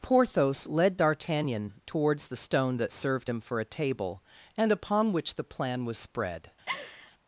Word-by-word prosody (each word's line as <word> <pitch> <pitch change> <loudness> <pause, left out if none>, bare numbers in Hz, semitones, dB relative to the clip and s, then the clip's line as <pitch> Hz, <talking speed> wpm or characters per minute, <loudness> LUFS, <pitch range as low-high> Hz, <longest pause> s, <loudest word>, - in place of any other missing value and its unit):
Porthos 235 - +4
led 180 +4 +3
D'Artagnan 150 - +1
towards 150 -2 +1
the 125 - -8
stone 130 +2 +1
that 115 - -2
served 130 -3 -2
him 120 -2 -2
for 120 +1 -3
a 110 - -2
table, 110 - -3 0.3
and 220 0 +4
upon 210 +2 +3
which 165 -5 -1
the - - -6
plan 125 -3 -3
was 115 -1 -4
spread. - - -6
135 Hz, 155 wpm, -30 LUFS, 120-165 Hz, 0.3 s, Porthos